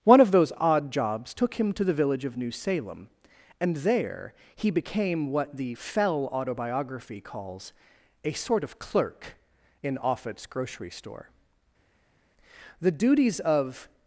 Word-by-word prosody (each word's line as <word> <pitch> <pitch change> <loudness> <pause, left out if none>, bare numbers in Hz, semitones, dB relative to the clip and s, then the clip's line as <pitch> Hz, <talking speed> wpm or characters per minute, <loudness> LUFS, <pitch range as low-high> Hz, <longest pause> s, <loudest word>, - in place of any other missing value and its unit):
One 245 +5 +12
of 240 -8 +7
those 175 -5 +6
odd 155 -4 +3
jobs 110 +1 -2
took 245 -1 -1
him 210 -3 +2
to 200 - -1
the 185 -2 +2
village 140 -3 +1
of 130 -3 -5
New 125 -1 -4
Salem, 175 +6 -5 0.5
and 175 -2 0
there 240 - -1 0.2
he 215 -1 0
became 175 -5 -1
what 145 -1 -2
the 125 -3 -5
Fell 170 - 0
autobiography 130 -3 -5
calls 95 -1 -12 0.5
"a - - -2
sort - - 0
of - - -10
clerk" - - -3 0.5
in 140 -2 -2
Offutt's 125 -3 -4
grocery 130 -8 -7
store. 85 - -14 1.5
The 185 - +4
duties 235 - +4
of 140 -5 0
145 Hz, 140 wpm, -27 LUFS, 130-190 Hz, 1.5 s, One